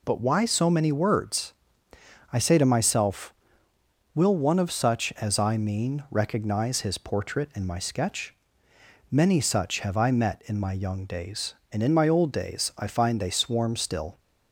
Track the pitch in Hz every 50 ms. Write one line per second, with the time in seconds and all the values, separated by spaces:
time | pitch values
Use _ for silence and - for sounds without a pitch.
0 | _ - 113 - 110 127 143 190 233 226 - - 170 170 175 160 156 156 143 143
1 | 170 208 190 - - 107 - - - - _ _ _ _ _ _ _ _ - -
2 | - - - - - _ - 123 - - 170 160 139 131 123 117 107 - - 120
3 | 107 101 - - - - _ _ _ _ _ _ _ _ _ _ _ _ _ _
4 | _ _ _ 147 175 202 202 170 135 147 170 185 180 170 - - - 120 117 -
5 | - - - - 113 104 - - 104 107 113 110 107 104 104 107 117 127 139 147
6 | 139 - - 107 104 - - 113 107 107 101 104 110 123 127 - - 104 87 -
7 | _ - - 101 101 - - 156 147 - _ 104 95 90 87 87 - - - -
8 | 147 208 - - - - _ _ _ _ _ _ _ _ _ _ - - - _
9 | _ _ - 135 165 196 190 151 - - - 107 90 - - - - 101 95 107
10 | 117 131 127 120 117 101 90 - - - 107 104 98 95 95 95 98 92 95 95
11 | 95 95 92 87 85 95 107 - - - - _ _ _ - 107 110 135 160 160
12 | 156 156 160 170 175 147 - 98 90 92 - - - - _ - 110 101 - -
13 | 117 117 117 107 92 90 - - - - 117 117 117 117 117 - - - 92 80
14 | 78 82 - _ _ _ _ _ _ _